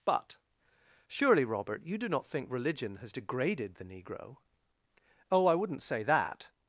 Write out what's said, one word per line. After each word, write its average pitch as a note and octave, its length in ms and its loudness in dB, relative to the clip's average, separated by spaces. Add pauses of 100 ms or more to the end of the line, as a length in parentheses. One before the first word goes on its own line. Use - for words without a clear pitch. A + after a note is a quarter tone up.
"But, - 320 0 (720)
surely, A3 360 4
Robert, G#2 400 -4
you F3+ 140 -4
do A#3 100 -4
not D3+ 180 -2
think C3 240 -6
religion B2 460 -2
has A2 180 -14
degraded B2+ 640 -4
the F#2 120 -14
negro?" F#2+ 520 -12 (960)
"Oh, F#3 160 6
I E3+ 80 8
wouldn't F3 280 -2
say A2+ 200 -2
that. B2 460 2 (200)